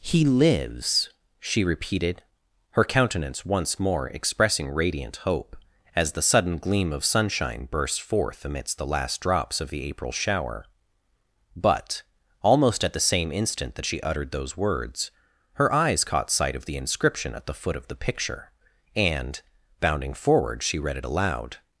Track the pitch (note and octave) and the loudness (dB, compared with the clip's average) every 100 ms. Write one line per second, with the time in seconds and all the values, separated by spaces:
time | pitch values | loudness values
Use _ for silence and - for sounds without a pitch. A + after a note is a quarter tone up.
0 | - E3+ D3 B2+ D#3+ F#2+ A#1+ A#1 - - | 4 4 6 6 6 4 -2 -6 0 0
1 | - _ _ _ - A2+ F2+ D#2+ - F#2+ | -2 _ _ _ -2 0 2 0 -2 -2
2 | E2+ F2 _ _ _ _ _ - - C3+ | -2 -4 _ _ _ _ _ 2 4 4
3 | B2 - C#2 C2 F2 F#2+ D#2+ - F#2+ E2+ | 2 0 -4 -8 -2 0 0 0 0 0
4 | C2 - - - A2 - C#2 D2 F2 D#2 | -4 -4 -6 2 2 2 -2 0 0 0
5 | A#1 - F#2+ D#2+ - - - _ _ - | -8 -6 -2 -2 -4 -18 -20 _ _ -2
6 | D#2 D#2+ - B2 F2 E2+ F2+ G2+ F2+ C#2+ | 0 0 4 4 2 -4 0 0 0 -2
7 | - A2+ G#2+ - C2 A#1 B1+ D2+ C#2 - | 0 2 2 -2 -4 -6 -6 -4 -2 -4
8 | - G#2+ C#2 - C#2+ C#2+ - - C#2 D2 | -2 -2 -2 -6 -8 -6 -6 -6 -2 -2
9 | C2 - F2+ F2+ - - D2+ D2+ C#2 - | -2 -4 0 0 0 -6 -4 -6 -8 -8
10 | B1 - - G2 B1+ A1 - _ _ _ | -8 -4 -2 -2 -2 -8 -14 _ _ _
11 | _ _ _ _ _ - G2+ D2+ - - | _ _ _ _ _ 2 2 2 -2 -10
12 | _ _ _ _ G2+ C#3 C3 - F2+ - | _ _ _ _ 4 6 6 4 -2 0
13 | - F#2 E2 E2+ A2+ - C#2 - - - | 2 2 0 -2 -2 -4 -8 -6 -6 -4
14 | - D2+ C2+ C#2+ C2+ - G2+ C#2+ A#1+ - | -2 -4 -4 -6 -6 -2 0 0 -4 -6
15 | - _ _ _ _ - C#3 D3 D#3+ F#2 | -8 _ _ _ _ 0 2 4 2 2
16 | - C#2+ - - C#2 B1+ - C#2 C2 - | 0 0 0 0 0 -2 -6 -6 -4 2
17 | D3+ - - A1+ - - F#2 D#2+ - - | 2 2 -8 -8 -10 -6 -4 -6 -8 -6
18 | - - - - - _ _ _ _ - | -4 -4 -6 -6 -12 _ _ _ _ 0
19 | F#2+ D2 B1 C#2+ _ _ _ _ E2 D2+ | 2 0 -4 -10 _ _ _ _ 0 2
20 | C2+ C#2 - D3+ B1 A#1 - D#2+ D2 C2 | -4 -2 4 4 2 -4 -4 -2 -4 -4
21 | B1 D#2 F#2+ B1 A#1 - _ _ | -4 0 0 -2 -8 -16 _ _